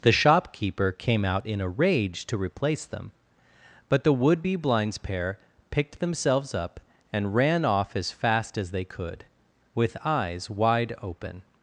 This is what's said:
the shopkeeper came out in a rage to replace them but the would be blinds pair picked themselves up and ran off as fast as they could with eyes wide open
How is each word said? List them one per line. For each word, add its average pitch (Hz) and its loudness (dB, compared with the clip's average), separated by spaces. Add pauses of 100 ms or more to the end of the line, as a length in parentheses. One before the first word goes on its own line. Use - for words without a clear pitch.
the 120 6
shopkeeper 101 2
came 110 0
out 95 0
in 104 -4
a 92 -2
rage 110 -2
to 113 -4
replace 139 -4
them 95 -12 (800)
but 135 2
the 151 6
would 151 4
be 185 -2
blinds 117 0
pair 92 -4 (320)
picked - -4
themselves 143 0
up - -6 (320)
and 101 -2
ran 156 2
off 101 0
as 92 -4
fast 113 -2
as 95 -4
they 92 -4
could 90 -10 (500)
with 117 0
eyes 98 -2
wide 113 2
open 90 -10 (200)